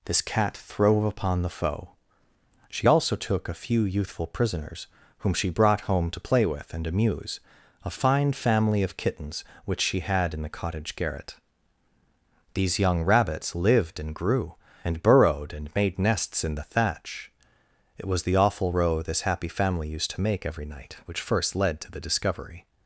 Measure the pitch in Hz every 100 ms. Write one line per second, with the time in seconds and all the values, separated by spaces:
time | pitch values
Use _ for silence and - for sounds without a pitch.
0 | - 87 - - 104 - - - 101 107
1 | 107 - 95 90 87 - 78 - - _
2 | _ _ _ _ _ _ _ - - 156
3 | - 101 - 95 - 85 - 117 104 98
4 | 98 - 82 - 117 85 73 80 - _
5 | - _ 101 87 92 85 107 104 - 92
6 | 82 - - 131 98 71 - 82 82 90
7 | 113 85 - - _ - _ _ - -
8 | 131 139 143 131 120 110 110 107 95 -
9 | - - 76 - - - - 92 - 92
10 | 85 95 85 80 76 - 85 80 76 -
11 | 80 71 - - _ _ _ _ _ _
12 | _ _ _ _ _ - 95 - 95 87
13 | 82 113 95 78 - 87 95 123 82 -
14 | 78 78 90 127 82 - _ - 85 82
15 | 110 131 95 71 73 76 73 - 101 90
16 | 98 107 - - 80 76 - - 110 76
17 | - - - _ _ _ _ _ _ -
18 | 95 90 - 92 101 - 92 90 87 80
19 | 82 80 98 87 82 - 95 87 78 78
20 | - - 101 98 82 76 73 71 - -
21 | - 85 - 104 - 95 95 76 - 80
22 | 73 - 101 87 76 85 _ _